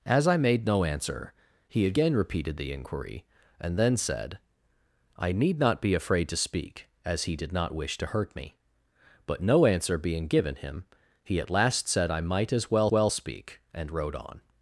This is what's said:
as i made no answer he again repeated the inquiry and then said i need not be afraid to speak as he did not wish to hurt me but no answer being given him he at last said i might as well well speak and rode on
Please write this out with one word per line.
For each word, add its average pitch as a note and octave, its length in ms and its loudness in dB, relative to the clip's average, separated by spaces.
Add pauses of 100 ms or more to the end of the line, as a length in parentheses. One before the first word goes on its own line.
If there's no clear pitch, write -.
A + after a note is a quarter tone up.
as C#3 220 4
i F3+ 100 4
made A#2+ 280 4
no G2+ 180 4
answer C#2+ 500 -4 (340)
he G#2 180 2
again D3 280 2
repeated D#2+ 420 0
the C#2 160 -6
inquiry C2 520 -10 (360)
and F2 180 -2
then A#2+ 180 4
said A1+ 420 -4 (800)
i F2+ 160 -2
need D3 260 0
not B2 240 2
be G2 120 2
afraid E2+ 340 0
to E2 80 -6
speak - 520 -6 (160)
as F2 200 -4
he E2+ 120 -2
did D#2+ 160 -8
not E2+ 220 -2
wish D#2 240 -6
to F2 80 -2
hurt - 300 -4
me C2+ 200 -12 (720)
but - 160 -4
no C3+ 240 6
answer F2+ 320 2
being E2 300 -4
given D2+ 280 0
him D2 280 -10 (400)
he F2+ 160 0
at - 100 -8
last G#2+ 380 2
said F2 220 0
i D#2+ 100 -2
might F#2 320 -2
as A#2+ 180 -2
well G#2+ 200 4
well G#2+ 200 4
speak - 520 -8 (120)
and D#2+ 180 -8
rode D2+ 240 -4
on - 260 -14 (200)